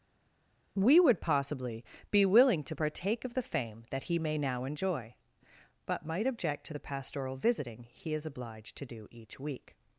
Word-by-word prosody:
We 260 - +8
would 250 - +5
possibly 135 -6 -1 0.3
be 200 -1 +6
willing 215 - +6
to - - -5
partake 190 +10 -1
of 240 - -8
the 255 - +1
fame 115 - -4
that 135 0 -3
he 170 -1 0
may 155 -2 -1
now 130 -3 -1
enjoy, 145 - -2 0.7
but - - -3
might 170 +8 -1
object 180 - -2
to 155 - -8
the 145 - -6
pastoral 135 -1 -4
visiting 120 - -1
he 155 -2 -5
is 155 0 -2
obliged 120 -7 -8
to 140 - -5
do 110 -4 -11
each 115 +1 -13
week. 140 -2 -7
150 Hz, 175 wpm, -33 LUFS, 125-190 Hz, 0.7 s, We